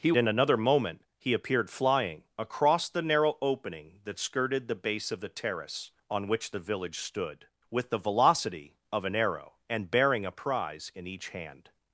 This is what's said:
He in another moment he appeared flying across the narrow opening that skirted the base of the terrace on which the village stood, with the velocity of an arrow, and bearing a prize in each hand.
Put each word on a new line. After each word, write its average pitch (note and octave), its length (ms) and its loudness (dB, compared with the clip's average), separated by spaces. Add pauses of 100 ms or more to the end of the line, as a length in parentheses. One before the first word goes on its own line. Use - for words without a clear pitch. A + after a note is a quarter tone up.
He E3+ 140 4
in A#2+ 100 6
another B2 300 4
moment A2 460 2 (160)
he B2 160 0
appeared A2+ 360 0
flying B2+ 540 0 (140)
across D3+ 500 2
the F3 140 -2
narrow D3+ 400 4
opening F#2+ 640 -4
that G2+ 120 -8
skirted C3 520 -2
the G#2 120 -4
base G#2+ 300 -4
of G2+ 80 -6
the G2+ 80 -8
terrace - 640 -8 (180)
on G2+ 200 -2
which A2 220 -2
the F#2+ 120 -6
village F#2 340 -4
stood, D#2+ 500 -6 (220)
with B2 200 -2
the A2+ 80 0
velocity G2+ 800 2 (120)
of G#2 140 -2
an G2 120 -2
arrow, E2+ 420 -2 (100)
and G#2+ 240 -6
bearing B2 320 2
a F#2 80 -6
prize F2+ 640 -6
in F2+ 100 -12
each F#2 260 -10
hand. D#2 400 -12 (220)